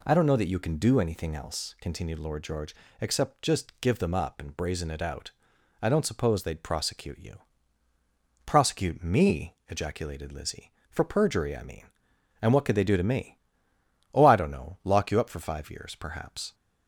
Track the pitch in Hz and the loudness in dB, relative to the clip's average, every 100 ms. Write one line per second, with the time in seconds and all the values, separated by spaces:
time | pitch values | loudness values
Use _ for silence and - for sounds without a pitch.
0 | - 156 151 135 87 90 82 78 107 131 | 4 4 6 4 2 0 -2 2 4 4
1 | 85 80 82 76 71 - - - 90 82 | 2 -4 -6 -6 -8 -10 -10 -10 -8 -6
2 | 82 80 76 76 - 78 76 - - _ | -6 -6 -6 -8 -6 -8 -8 -14 -20 _
3 | 110 - 135 _ - 151 - _ 127 113 | -4 -2 -2 _ 0 0 -2 _ -2 0
4 | 85 90 71 - 73 - 90 90 82 80 | 0 0 -2 -8 -14 -6 -4 -4 -4 -4
5 | 85 69 - _ _ _ _ _ 110 156 | -6 -6 -14 _ _ _ _ _ 0 0
6 | - - 120 101 - 78 - 80 - - | -2 -2 0 0 -2 -8 -4 -4 -4 -8
7 | - - - - _ _ _ _ _ _ | -16 -14 -18 -20 _ _ _ _ _ _
8 | _ _ _ _ - 151 131 - 92 - | _ _ _ _ 2 4 4 0 -4 -2
9 | 82 107 190 78 80 _ _ 82 78 - | 0 2 4 2 -6 _ _ -8 -8 -8
10 | 78 69 71 69 69 - _ _ _ - | -10 -8 -12 -10 -10 -10 _ _ _ -2
11 | 156 202 208 98 73 62 62 - - _ | 0 2 2 2 -2 -6 -12 -16 -20 _
12 | _ _ _ _ 113 139 135 104 98 95 | _ _ _ _ 4 4 4 2 4 4
13 | 87 - - _ _ _ _ _ _ _ | 2 -2 -4 _ _ _ _ _ _ _
14 | _ - 147 110 76 69 71 92 95 101 | _ 6 8 8 2 -6 -12 -10 2 2
15 | - 101 - 90 - 78 - - - - | 4 0 0 -6 -8 -8 -8 -14 -16 -12
16 | 76 - - - - _ _ _ | -10 -10 -12 -12 -12 _ _ _